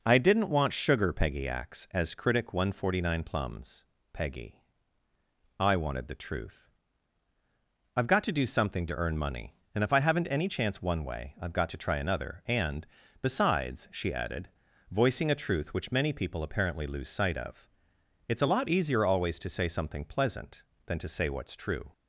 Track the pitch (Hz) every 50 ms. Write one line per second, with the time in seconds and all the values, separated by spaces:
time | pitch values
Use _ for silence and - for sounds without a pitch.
0 | _ 120 120 131 127 180 208 226 214 - 156 143 139 - - - - - 143 113
1 | 101 87 80 - 82 76 69 71 67 65 64 62 60 - - - - _ - 92
2 | 85 - - - - 123 117 120 113 - - 90 92 98 95 - - 95 92 90
3 | 87 85 82 82 78 - - 80 67 60 57 53 - - - - _ _ _ _
4 | _ _ - - 85 73 64 64 57 57 - _ _ _ _ _ _ _ _ _
5 | _ _ _ _ _ _ _ _ _ _ _ - 95 101 98 90 78 73 67 65
6 | 62 - 69 _ - - - 64 53 - - - - _ _ _ _ _ _ _
7 | _ _ _ _ _ _ _ _ _ _ _ _ _ _ _ _ _ _ _ 123
8 | 120 123 185 214 - 233 165 147 135 110 - 120 110 98 - 92 87 80 80 -
9 | 85 82 78 76 76 71 64 60 53 - _ _ _ _ _ 104 104 - 139 135
10 | 139 160 156 175 170 - 139 147 170 196 - - 120 104 92 - - 90 85 82
11 | 73 64 60 57 58 67 - - - 87 85 90 85 - - - - - 80 71
12 | 71 87 95 78 67 - - - _ - 120 117 90 76 69 76 - - _ -
13 | - - _ - - 131 - - 208 175 104 71 65 64 65 - - - - -
14 | - 95 69 62 58 57 - 73 - - _ _ _ _ _ _ _ - 92 101
15 | 120 131 - - 170 156 147 - - - 98 78 71 - - 92 - - 123 131
16 | 143 151 147 - 101 85 - 82 76 73 - 107 98 90 80 80 76 69 69 71
17 | 65 - - - 101 92 78 65 58 - - - - _ _ _ _ _ _ _
18 | _ _ _ _ _ - 117 - 147 139 185 240 277 - 165 185 175 147 131 110
19 | 107 92 95 92 90 87 82 - - 95 - - 92 85 - - 80 - - 73
20 | 71 - - - 135 131 - - - - - - _ _ _ _ _ - 87 85
21 | - - - - 87 73 69 65 - - - - - - 87 62 - 69 - _
22 | _